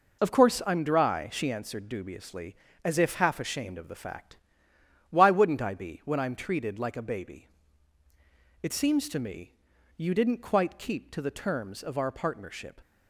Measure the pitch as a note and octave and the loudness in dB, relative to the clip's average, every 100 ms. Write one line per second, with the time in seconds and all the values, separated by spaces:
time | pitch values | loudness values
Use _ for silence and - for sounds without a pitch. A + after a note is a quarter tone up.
0 | _ _ G3 - B3 - G3+ F3 D3+ D#3+ | _ _ 2 8 6 6 -2 -2 2 4
1 | C3+ E2+ D#2 - D3 A2 G#2 A2 G2+ A#2 | 4 0 -4 -4 -4 -4 -6 -10 -8 -8
2 | F#2+ F2+ - F#2 F2 - _ _ F3 D#3+ | -8 -10 -12 -12 -12 -14 _ _ -2 2
3 | E3 - F3 - B2 - G2+ F2+ E2+ F#2 | 2 4 0 0 -6 -6 -8 -10 -12 -12
4 | F#2 - _ - _ _ _ _ _ _ | -10 -12 _ -20 _ _ _ _ _ _
5 | _ D#3+ G3 F#3 G3 C3+ A2 F#2+ F#2 - | _ 6 8 8 4 2 -2 -6 -10 -10
6 | - D3 C3 A#2+ - F3 A2+ G#2 A#2+ B2 | -4 -2 -2 -6 -4 -2 -2 -4 -6 -6
7 | A2+ G#2 F2 C#2 _ _ _ _ _ _ | -6 -6 -8 -16 _ _ _ _ _ _
8 | _ _ _ _ _ _ - - C#4+ D4+ | _ _ _ _ _ _ -6 0 2 2
9 | - D3+ A2+ F2 F2 _ _ _ _ - | 0 -4 -6 -8 -14 _ _ _ _ -6
10 | E3 F3+ A#3 A#3+ - G3+ F3+ - - D#3+ | 0 4 2 0 2 2 2 -4 -6 -6
11 | - - C#3 - G3+ C#3+ G2 G2+ - C#3 | -6 -6 -6 -4 -4 -4 -6 -10 -6 -2
12 | C3 - E3 A2+ F#2+ - - - - _ | -4 -2 -4 -4 -12 -12 -14 -18 -20 _